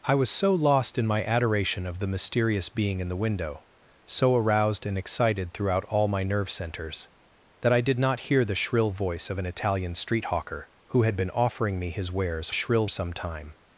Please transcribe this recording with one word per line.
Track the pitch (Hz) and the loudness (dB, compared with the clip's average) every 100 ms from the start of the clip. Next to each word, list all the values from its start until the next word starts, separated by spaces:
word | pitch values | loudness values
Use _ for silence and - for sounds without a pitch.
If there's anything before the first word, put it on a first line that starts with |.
I | - | 2
was | 139 127 | 2 4
so | - 196 | 2 2
lost | 185 147 135 123 - | 4 4 4 2 0
in | |
my | 113 107 | 2 2
adoration | 101 120 120 104 95 - | 2 2 2 2 0 -2
of | 90 87 | -4 -4
the | 98 | -2
mysterious | 95 - 120 113 101 - | 0 0 2 2 0 -2
being | - 101 92 | 0 -2 0
in | 90 | -4
the | 90 | -2
window, | 110 98 80 71 _ _ _ _ - | -2 -2 -4 -8 _ _ _ _ -4
so | - 131 | 2 4
aroused | 127 110 107 107 104 104 | 4 4 4 2 0 -4
and | 98 | -4
excited | - - 117 104 90 | 0 2 2 2 -4
throughout | - 101 92 | -2 0 0
all | - 107 107 | 0 0 2
my | 98 | 0
nerve | 95 101 98 | 0 -2 0
centers, | - 85 80 80 - - _ _ _ _ _ | -2 -4 -8 -8 -8 -10 _ _ _ _ _
that | 120 | 2
I | 120 | 2
did | 123 127 | 2 0
not | 131 127 - | 0 -2 0
hear | 135 | 2
the | 107 | 2
shrill | 95 - 117 110 | -2 0 2 0
voice | 95 95 85 - | 0 -4 -2 -2
of | 98 | -2
an | |
Italian | 90 - 107 98 90 | -4 -2 -2 0 -2
street | 85 - 113 | -2 0 -2
hawker, | - 85 - 73 - _ _ | 0 -4 -4 -12 -12 _ _
who | 127 | 2
had | 113 | 2
been | 98 92 | 0 -2
offering | - 120 - 107 92 | 0 -2 0 -2 -2
me | 90 | -4
his | 90 90 | -4 -4
wares | 92 92 82 80 | -2 -2 -2 -4
shrill | - - 117 107 | -4 0 2 2
some | - 87 | -2 -4
time. | 85 87 80 76 - _ | -6 -8 -8 -12 -20 _